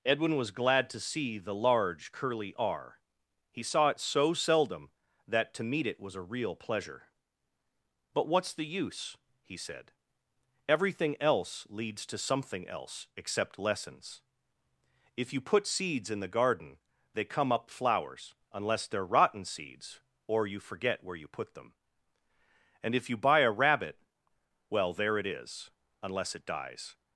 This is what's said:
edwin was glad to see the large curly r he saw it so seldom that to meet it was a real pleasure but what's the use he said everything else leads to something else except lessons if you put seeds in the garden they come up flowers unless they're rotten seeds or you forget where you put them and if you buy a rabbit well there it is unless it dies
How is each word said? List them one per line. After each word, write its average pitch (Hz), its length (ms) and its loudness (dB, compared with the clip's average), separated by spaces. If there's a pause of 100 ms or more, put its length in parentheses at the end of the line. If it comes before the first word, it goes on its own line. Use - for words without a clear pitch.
edwin 151 320 2
was 123 140 0
glad 127 400 2
to 113 100 -10
see 123 380 -4
the 98 160 -6
large 101 580 2
curly 113 480 -6
r 78 420 -2 (520)
he 117 100 -10
saw 151 280 4
it - 100 -2
so 147 320 2
seldom 113 600 2 (360)
that 113 260 0
to 120 100 -6
meet 139 220 -2
it 95 140 -4
was 95 160 -10
a 90 140 -10
real 110 260 -4
pleasure 90 560 -6 (1000)
but 143 120 2
what's 180 280 2
the 156 120 -4
use 151 520 -6 (240)
he 90 160 -14
said - 340 -12 (760)
everything 160 500 2
else 131 520 2
leads 107 340 -6
to 104 140 -8
something 131 480 -2
else - 400 -10 (100)
except - 400 -2
lessons 95 640 -4 (920)
if 123 180 -4
you 135 80 -2
put 202 240 4
seeds 143 460 -2
in 104 80 -2
the 98 80 -4
garden 90 500 2 (380)
they 107 100 0
come 139 260 0
up - 200 0
flowers 87 640 -2 (180)
unless 104 320 0
they're 98 280 -4
rotten 117 320 4
seeds - 560 -14 (260)
or 110 180 2
you 98 140 -6
forget 107 440 -4
where 90 120 -8
you 76 120 -14
put - 280 -10
them 65 180 -18 (1080)
and 113 100 0
if 123 160 0
you 120 80 0
buy 139 220 6
a 123 120 6
rabbit 120 480 2 (680)
well 95 240 2
there 104 240 0
it 101 80 -2
is 69 460 -10 (320)
unless 95 320 -4
it 85 100 -14
dies 65 520 -8 (180)